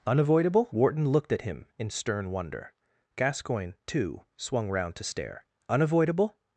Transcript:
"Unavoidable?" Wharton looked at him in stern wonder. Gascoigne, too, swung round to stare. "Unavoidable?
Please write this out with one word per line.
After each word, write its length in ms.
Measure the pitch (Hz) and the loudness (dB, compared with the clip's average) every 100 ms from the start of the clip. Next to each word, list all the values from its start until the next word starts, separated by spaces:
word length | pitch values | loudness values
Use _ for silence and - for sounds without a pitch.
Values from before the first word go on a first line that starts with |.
| - | 2
"Unavoidable?" 600 | 135 147 160 175 196 240 | 2 6 4 6 2 2
Wharton 380 | 110 127 151 147 | 2 2 4 2
looked 220 | 147 - | 2 2
at 120 | 110 | -4
him 240 | 107 67 - - | -2 -8 -12 -8
in 140 | 110 | -6
stern 400 | - - 104 95 | -4 -4 -2 -2
wonder. 420 | 92 82 - - _ _ _ _ | -4 -4 -8 -12 _ _ _ _
Gascoigne, 600 | - 131 - - 117 87 - | -2 -2 -2 -4 -4 -4 -10
too, 380 | - 156 90 - _ | -4 -2 -2 -6 _
swung 340 | _ - 123 104 | _ -4 -4 0
round 260 | 95 87 | -2 -2
to 80 | - | -6
stare. 420 | - - 62 50 _ _ - | -8 -6 -8 -10 _ _ -2
"Unavoidable? 680 | 123 156 165 160 170 214 _ _ | 0 2 4 2 2 -2 _ _